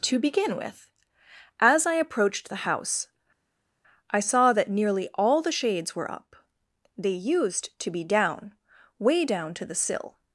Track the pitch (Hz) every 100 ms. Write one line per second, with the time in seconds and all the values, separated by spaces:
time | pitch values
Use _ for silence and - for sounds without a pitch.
0 | - 254 294 392 381 - - - - _
1 | _ _ _ - - - 233 311 339 330
2 | 320 - 202 - - 185 175 151 - -
3 | - _ _ _ _ _ _ _ _ _
4 | _ 208 202 254 254 220 196 202 208 190
5 | - - 214 302 330 - 240 185 165 180
6 | - - _ - _ _ _ _ _ -
7 | 196 185 202 349 220 - - _ - 170
8 | 165 208 180 120 208 _ _ - _ _
9 | 226 339 294 185 160 170 156 160 - 185
10 | - _ _